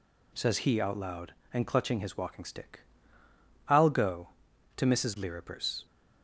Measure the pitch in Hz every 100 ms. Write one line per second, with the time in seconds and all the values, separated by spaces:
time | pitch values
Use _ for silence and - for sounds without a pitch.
0 | _ _ _ - 123 104 - 110 98 101
1 | 95 85 87 - _ 123 117 127 - 117
2 | 95 - 92 - 87 - - - _ _
3 | _ - - _ _ _ - 143 160 131
4 | 101 87 87 _ _ _ _ - 131 123
5 | 120 101 95 85 - - - - - _
6 | _ _